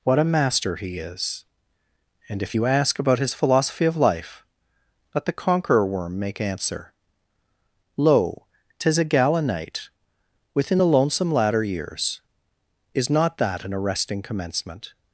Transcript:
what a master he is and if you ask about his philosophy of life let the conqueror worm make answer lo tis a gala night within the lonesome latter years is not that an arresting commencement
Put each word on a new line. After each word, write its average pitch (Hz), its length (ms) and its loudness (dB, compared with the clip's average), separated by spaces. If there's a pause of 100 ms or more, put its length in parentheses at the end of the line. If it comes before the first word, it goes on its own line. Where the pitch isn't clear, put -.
what 131 140 4
a 151 60 2
master 143 540 0
he 90 220 -8
is 87 460 -10 (840)
and 101 140 -4
if 92 120 -8
you 113 140 0
ask 135 320 0
about 131 200 2
his 131 140 -2
philosophy 131 520 2
of 165 120 0
life 92 480 0 (720)
let 151 100 -2
the - 80 -2
conqueror 156 540 2
worm 92 320 -4
make 101 220 -6
answer 95 520 -6 (1040)
lo 131 500 4 (320)
tis 160 200 0
a 165 60 2
gala 160 360 2
night 92 480 -4 (640)
within 160 260 0
the 180 80 4
lonesome 151 460 2
latter 110 320 2
years - 580 -6 (720)
is 127 160 -2
not 156 280 2
that 95 260 -2
an 98 100 -6
arresting 98 480 -4
commencement 87 760 -10 (180)